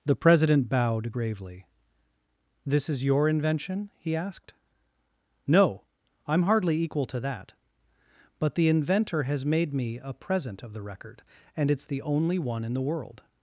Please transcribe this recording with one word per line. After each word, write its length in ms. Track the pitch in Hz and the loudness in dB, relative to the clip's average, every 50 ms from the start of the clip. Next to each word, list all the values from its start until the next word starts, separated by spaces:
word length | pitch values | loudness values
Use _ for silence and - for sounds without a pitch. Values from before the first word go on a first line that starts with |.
| _ | _
The 120 | 143 135 | 0 0
President 520 | - - 165 170 156 156 151 151 143 123 | 4 6 6 6 6 6 4 4 4 4
bowed 440 | 107 135 127 120 117 113 110 110 117 | 2 0 0 2 0 0 -2 -4 -6
gravely. 580 | 113 123 117 113 107 98 98 90 92 95 - _ _ _ _ _ _ _ _ _ _ _ _ _ _ _ _ _ _ _ _ | -4 -4 -4 -4 -4 -6 -10 -12 -14 -16 -20 _ _ _ _ _ _ _ _ _ _ _ _ _ _ _ _ _ _ _ _
"This 240 | 139 139 147 - - | 0 0 0 0 0
is 140 | 147 120 | -4 0
your 260 | 131 139 135 143 147 156 | 2 2 2 4 4 2
invention?" 640 | 156 156 147 156 156 156 - - 185 196 208 202 _ | 2 2 0 0 -2 -2 -4 -6 -6 -6 -6 -10 _
he 180 | _ _ 165 156 | _ _ -4 -4
asked. 380 | 160 175 196 185 - _ - _ _ _ _ _ _ _ _ _ _ _ _ _ _ _ _ _ _ _ | -2 -4 -6 -10 -12 _ -20 _ _ _ _ _ _ _ _ _ _ _ _ _ _ _ _ _ _ _
"No; 380 | - 156 190 196 131 98 95 _ _ _ _ _ _ _ _ _ | 4 6 6 6 4 2 -6 _ _ _ _ _ _ _ _ _
I'm 180 | - 151 180 | 0 0 2
hardly 380 | 175 185 220 220 180 175 156 160 | 2 2 2 2 2 0 0 0
equal 240 | 170 160 - 151 135 | -2 -2 -2 -4 -4
to 120 | - - 123 | -2 -4 -6
that. 360 | 117 139 127 95 - - - _ _ _ _ _ _ _ _ _ _ _ _ _ _ _ _ _ | -4 -6 -6 -8 -12 -18 -20 _ _ _ _ _ _ _ _ _ _ _ _ _ _ _ _ _
But 160 | 156 147 - | -2 0 2
the 140 | - 165 160 | 2 4 4
inventor 560 | 160 160 147 143 185 208 220 - - 156 131 | 4 2 2 2 2 0 0 0 -2 -2 0
has 200 | 127 147 135 131 | 0 -2 -2 0
made 300 | 147 156 160 170 151 139 | 0 0 0 0 0 -2
me 240 | 135 123 113 113 120 | -4 -4 -4 -6 -8
a 140 | - 135 | -10 -12
present 500 | 127 _ - - 190 190 135 120 101 95 | -12 _ -6 -4 -4 -2 -2 -6 -10 -10
of 100 | - 113 | -12 -12
the 100 | 104 107 | -10 -10
Record, 400 | 101 101 98 - - 110 110 - _ _ - - _ _ _ | -10 -10 -12 -12 -14 -18 -18 -20 _ _ -20 -20 _ _ _
and 120 | 160 147 139 | -2 0 0
it's 160 | 147 135 - | 0 0 -2
the 160 | - 143 135 | -6 -6 -6
only 380 | - 151 147 151 160 170 185 185 | -2 -2 0 0 2 0 0 -2
one 240 | 151 123 113 113 | -2 -2 -4 -4
in 120 | 113 113 123 | -4 -2 -2
the 120 | 131 131 | -2 -2
world." 360 | 139 165 156 113 98 - 107 _ _ _ _ | -2 -4 -4 -6 -10 -14 -20 _ _ _ _